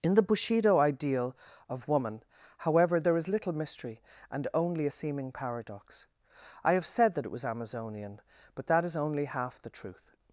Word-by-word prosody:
In 170 +4 +3
the 225 - +8
Bushido 215 0 +5
ideal 135 -3 +1 0.3
of 125 0 -8
woman, 115 -7 0 0.4
however, 170 +2 +4
there 170 +1 +3
is 165 0 -1
little 200 -2 -1
mystery 130 -7 -7 0.3
and 140 +1 -4
only 165 -2 0
a - - -2
seeming 140 -3 -5
paradox. 110 -5 -9 0.6
I 165 +3 +5
have 185 -3 0
said 230 -6 +4
that - - -3
it - - -9
was - - -8
Amazonian, 110 -3 -7 0.3
but - - -10
that 165 +1 +4
is 175 -1 -3
only 145 -1 -1
half 125 -3 -6
the - - -13
truth. - - -14
145 Hz, 175 wpm, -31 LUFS, 125-170 Hz, 0.6 s, the